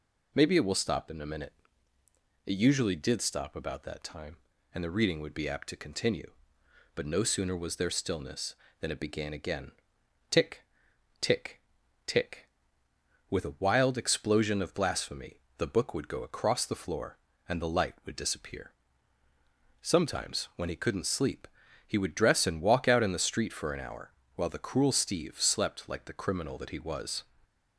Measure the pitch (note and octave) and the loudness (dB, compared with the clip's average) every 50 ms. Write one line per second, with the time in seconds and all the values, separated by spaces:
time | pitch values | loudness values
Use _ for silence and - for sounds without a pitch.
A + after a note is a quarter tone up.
0 | _ _ _ _ _ _ _ C3 D#3 E3+ F#3+ E3+ A#2 F#2+ F#2+ - - - D2+ C#2 | _ _ _ _ _ _ _ 4 4 6 6 4 4 4 0 0 0 0 -2 -2
1 | - - D#2+ D#2 D2+ D2 D#2 D#2+ C#2+ - _ _ _ _ _ _ _ _ _ _ | -2 -6 -10 -8 -6 -6 -6 -6 -8 -10 _ _ _ _ _ _ _ _ _ _
2 | _ _ _ _ _ _ _ _ _ - G2 F#2 A2 C3+ C#3+ C3+ B2 G2+ F#2 D2+ | _ _ _ _ _ _ _ _ _ -4 0 4 6 6 6 6 2 2 0 0
3 | - A#2 A#2+ G#2 - - - C#2+ C#2+ C#2+ _ D#2 C2+ C#2 C2 C2 - - - - | 2 0 0 2 0 -2 -2 -4 -6 -6 _ -8 -6 -6 -8 -6 -10 -12 -12 -10
4 | - - - D#2+ D2+ D2+ D#2 _ _ _ _ _ _ _ - F2+ F2 E2 E2 G#2+ | -12 -12 -12 -12 -12 -12 -14 _ _ _ _ _ _ _ -8 -6 -6 -2 2 2
5 | A2 F#2+ E2 D2+ D2+ D2 - D#2 D2 C#2 C#2+ D2 - - - - - D#2 D#2 - | 2 2 2 -2 -6 -6 -4 -4 -4 -2 -4 -6 -6 -12 -12 -12 -14 -12 -8 0
6 | - A#2 G2+ C#2+ - - _ _ _ _ _ _ _ _ _ - _ _ _ - | 0 0 0 0 -6 -14 _ _ _ _ _ _ _ _ _ -20 _ _ _ -6
7 | D2 D2 D#2 F#2 A2+ - - - F#2+ F2+ F#2 F2 E2+ E2+ - - F2+ E2+ - - | -4 0 2 2 2 2 0 0 0 -2 -2 -2 -4 -6 -2 -2 0 0 0 -2
8 | - - F2 D#2 C2+ B1+ - - - - - _ _ - _ _ - D#2+ D#2 D2+ | -2 -2 -4 -4 -6 -10 -8 -8 -8 -8 -10 _ _ -20 _ _ -6 -6 -4 -4
9 | D#2 D2+ - - D2+ D2+ D#2 C#2+ - F2+ E2 C#2+ A#1+ - _ _ _ _ _ _ | -6 -6 -4 -6 -6 -6 -6 -6 -4 -4 -4 -4 -6 -14 _ _ _ _ _ _
10 | _ _ _ _ _ _ - E3+ D#3+ - - - _ _ _ _ _ _ _ _ | _ _ _ _ _ _ 4 4 4 4 -8 -20 _ _ _ _ _ _ _ _
11 | _ _ _ _ - - A#2+ - _ - - _ _ _ _ _ _ _ _ _ | _ _ _ _ 2 2 2 0 _ -16 -16 _ _ _ _ _ _ _ _ _
12 | _ - - A#2 - _ - - - _ _ _ _ _ _ _ _ _ _ _ | _ 0 0 0 0 _ -10 -20 -20 _ _ _ _ _ _ _ _ _ _ _
13 | _ _ _ _ _ _ G2 F#2 - D#2 C#2+ _ F#2 F#2+ G#2+ C3 C3 C3 B2+ A#2+ | _ _ _ _ _ _ 0 0 0 -2 -6 _ 2 4 4 6 4 4 2 -2
14 | - - - - - G#2+ G#2+ G#2+ A2 G#2 G#2 G2 F#2+ - _ - G2 F2+ F2+ - | 0 0 0 0 4 4 6 6 6 4 2 0 -2 -2 _ 0 0 2 2 -2
15 | - - D2 C2+ C2 - - _ _ _ _ - E2 D2+ - A2+ - - - E2 | -4 -6 -10 -12 -12 -14 -16 _ _ _ _ -6 -4 2 2 2 2 2 -4 -6
16 | - - - D2 - - - - - G#2 A#2+ - - - A#2 - - - E2 C#2+ | -4 -4 -6 -6 -6 -8 -8 0 2 2 2 2 0 -4 -4 -6 -4 -4 -4 -4
17 | - - - _ _ _ _ _ _ - F2 E2 E2+ E2 E2 F2+ D#2+ C2+ - _ | -4 -8 -12 _ _ _ _ _ _ -4 -4 -2 0 2 2 2 2 2 -2 _
18 | _ - C#2+ - C#2+ - - - - - - - - - _ _ _ _ _ _ | _ -12 -10 -4 -4 -4 -4 -4 -8 -14 -14 -14 -14 -16 _ _ _ _ _ _
19 | _ _ _ _ _ _ _ _ _ _ _ _ _ _ _ _ - - - F3 | _ _ _ _ _ _ _ _ _ _ _ _ _ _ _ _ 0 4 4 4
20 | F3 - - C2 - - - - - - _ - F2 E2+ E2+ - - A#2+ G2+ F#2 | 4 2 -2 -8 -8 -6 -6 -6 -6 -6 _ -6 -4 -4 -4 -2 -2 -2 -2 0
21 | D#2 - - - C3+ A#2+ - - - - _ _ - - - - _ _ - G#2 | -2 -2 0 2 0 0 0 -4 -14 -20 _ _ -20 -20 -20 -20 _ _ 0 0
22 | F#2+ F2 - - G#2+ B2 D3+ - - F#2+ E2 D#2+ D#2+ G2+ A#2+ C3+ - B2+ B2 A#2+ | 0 0 2 4 4 4 6 4 2 0 0 0 4 4 4 6 6 4 6 6
23 | A2+ F#2+ F2+ E2 - - - A#2+ A2+ - - - - D2+ C#2+ C#2 C2 A#1 A1+ A#1 | 4 2 0 0 -2 -2 0 0 -2 -2 -4 -6 -4 -4 -4 -4 -6 -8 -10 -12
24 | - - _ _ _ _ _ - F2 E2+ - - - - - B2+ C#3 C#3 - - | -14 -16 _ _ _ _ _ -2 -2 -2 -2 -6 -10 0 2 4 4 4 4 2
25 | - - G2+ E2+ C#2+ C#2 - - F#2 - - - G2 F2 - - - - C#2 C#2 | 0 0 -2 -4 -4 -8 -4 0 2 2 4 2 0 0 -2 -8 -8 -8 -8 -8
26 | - - - - - - F#2+ F2+ E2 - B1+ B1 C2+ - - D2+ - E2 D2+ C2+ | -8 -12 -12 -4 -2 -2 -2 0 -2 -6 -6 -8 -8 -8 -8 -6 -4 -4 -4 -4
27 | A1 - - - - _ _ _ _ _ _ _ _ _ _ | -4 -6 -6 -8 -8 _ _ _ _ _ _ _ _ _ _